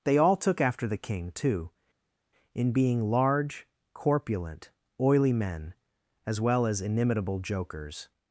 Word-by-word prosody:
They 140 Hz, 0 st, +4 dB
all 180 Hz, +6 st, +7 dB
took 190 Hz, -1 st, 0 dB
after 125 Hz, -1 st, +1 dB
the 105 Hz, -1 st, -3 dB
king, 90 Hz, -4 st, -7 dB
too, 90 Hz, -, -2 dB, 0.8 s
in 120 Hz, 0 st, 0 dB
being 120 Hz, -4 st, +2 dB
large, 140 Hz, +4 st, +1 dB, 0.3 s
corpulent, 110 Hz, -, -2 dB, 0.3 s
oily 135 Hz, 0 st, +5 dB
men, 90 Hz, -7 st, -4 dB, 0.5 s
as 110 Hz, 0 st, -3 dB
well 120 Hz, +1 st, +2 dB
as 105 Hz, -3 st, -1 dB
inimitable 105 Hz, -3 st, -1 dB
jokers. 90 Hz, -7 st, -7 dB
115 Hz, 130 wpm, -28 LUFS, 95-130 Hz, 0.8 s, all